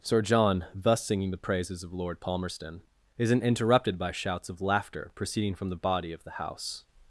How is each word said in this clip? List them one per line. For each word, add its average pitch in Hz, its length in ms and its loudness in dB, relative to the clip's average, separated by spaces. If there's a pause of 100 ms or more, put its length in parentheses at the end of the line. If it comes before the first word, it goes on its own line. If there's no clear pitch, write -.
Sir 113 200 4
John, 101 500 4
thus 110 320 2
singing 98 240 0
the 92 80 -6
praises 90 460 -4
of 85 100 -12
Lord 87 260 -6
Palmerston, 90 640 -6 (380)
isn't 117 240 4
interrupted 117 560 2
by 87 120 -4
shouts - 380 -6
of 90 100 -12
laughter 98 540 -2
proceeding 101 400 -2
from 95 160 -4
the 90 60 -4
body 87 360 -2
of 82 120 -12
the - 80 -14
House. - 540 -10 (240)